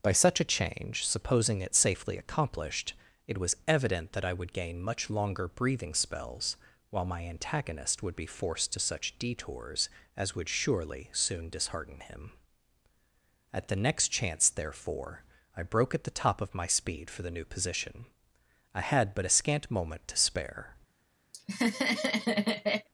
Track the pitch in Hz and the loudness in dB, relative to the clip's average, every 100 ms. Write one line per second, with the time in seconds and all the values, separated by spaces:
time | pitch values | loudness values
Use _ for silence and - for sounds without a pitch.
0 | 104 - 180 - 165 - 87 - - - | 6 8 8 6 2 2 0 -2 -6 -2
1 | - 110 - 123 117 101 92 - 110 90 | 0 0 4 4 4 0 4 6 6 2
2 | - 92 - - 147 - 76 - - - | -4 -6 -2 0 0 -2 -4 -4 -6 -10
3 | - _ - 101 87 - - 156 135 90 | -20 _ -6 -2 0 0 2 4 4 0
4 | 85 104 92 90 90 - 85 85 92 117 | -2 -2 -2 -2 -4 -4 -4 -4 -4 -4
5 | - 104 101 92 90 - 123 131 - - | -2 0 0 -2 -4 0 0 0 -2 -2
6 | - 82 - 60 - - - _ _ 101 | 0 -4 -8 -6 -6 -6 -14 _ _ -2
7 | 90 87 85 85 - 156 - 78 67 - | -2 -4 -6 -8 -2 -2 -2 -4 -2 -2
8 | 95 85 80 - 92 80 - - - - | -2 -4 -8 -4 -4 0 -2 0 -2 -2
9 | - - 120 120 - 62 55 - - - | -6 -4 -4 -4 -8 -10 -6 -2 -2 -4
10 | - - 98 - 82 - - 104 80 67 | -14 -4 -2 -2 -2 0 2 2 0 -8
11 | - - - 87 82 82 - 82 73 71 | -6 0 0 0 -6 -4 -2 -2 -8 -14
12 | - - 87 - _ _ _ _ _ _ | -14 -14 -14 -18 _ _ _ _ _ _
13 | _ _ _ _ _ - - 98 120 - | _ _ _ _ _ -6 -2 0 0 2
14 | - - 98 80 - - 78 - - 71 | 2 2 -2 4 4 4 -6 -6 -6 -6
15 | 65 - - - _ - 82 110 131 - | -6 -12 -18 -20 _ -8 0 2 2 0
16 | - - 120 98 98 95 87 - - 78 | -4 0 2 2 -4 -4 0 0 0 -6
17 | 82 - 87 85 82 - 90 - - - | -8 -8 -6 -6 -6 -4 -2 -2 -6 -10
18 | 117 _ _ _ _ _ _ 95 - 139 | -18 _ _ _ _ _ _ -6 2 4
19 | 101 98 92 - - 147 - 104 82 78 | 4 0 4 4 4 0 0 0 0 -6
20 | - - - - 67 - - - - _ | -4 2 2 2 -4 -8 -12 -18 -20 _
21 | _ _ _ - - 196 233 208 269 214 | _ _ _ -14 -8 2 2 4 2 2
22 | - 214 - 208 208 208 208 208 - | 2 2 2 2 2 0 0 0 -2